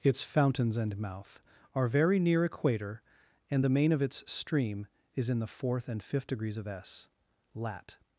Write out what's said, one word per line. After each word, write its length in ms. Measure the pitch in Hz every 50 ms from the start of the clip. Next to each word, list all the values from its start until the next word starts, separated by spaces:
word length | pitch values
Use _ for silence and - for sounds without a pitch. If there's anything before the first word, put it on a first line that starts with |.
| -
Its 200 | 139 127 - -
Fountains 540 | - - 151 143 139 127 - 123 117 107
and 200 | 117 110 107 104
Mouth 420 | 98 107 98 92 95 98 - - - _ _ _ _ _ _ _
are 120 | 135 127
very 300 | 117 113 143 156 175 202
near 260 | 196 175 170 170 165 170
Equator, 600 | 165 - - - 143 117 107 107 101 107 - _ _ _ _ _ _ _ _ _ _
and 120 | 143 135
the 60 | 131 135
main 240 | 131 139 147 160
of 80 | 165 139
its 240 | 139 127 - - -
Stream 600 | - - - - - 165 147 127 107 104 101 101 - _ _ _ _ _
is 140 | 139 120 120
in 120 | 127 117
the 60 | 110
fourth 420 | 107 - - - 123 123 127 - -
and 140 | 117 107
fifth 260 | - - - 139 - -
degrees 280 | 135 107 110 110 104
of 100 | 110 101
S. 420 | 104 98 92 - - - - - _ _ _ _ _ _ _ _ _ _
Lat. 440 | 113 113 113 98 - - - - _ _ _ _